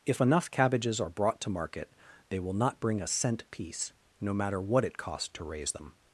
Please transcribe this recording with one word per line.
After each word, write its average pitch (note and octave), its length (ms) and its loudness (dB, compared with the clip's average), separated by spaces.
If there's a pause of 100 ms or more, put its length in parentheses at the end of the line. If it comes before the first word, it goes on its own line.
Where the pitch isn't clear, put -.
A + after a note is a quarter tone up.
If C3 140 0
enough C#3 300 4
cabbages A#2 500 2
are F2+ 100 0
brought G#2 320 2
to - 80 -4
market E2 420 -4 (380)
they F#2+ 100 -2
will F2+ 140 -4
not A#2 260 0
bring A2 220 0
a E2+ 60 -4
cent - 440 0
piece, - 400 -8 (300)
no G2+ 120 0
matter G2+ 280 0
what A2 240 4
it F2 120 -6
cost - 360 -8
to - 100 -10
raise D2+ 300 -6
them. D2 240 -12 (180)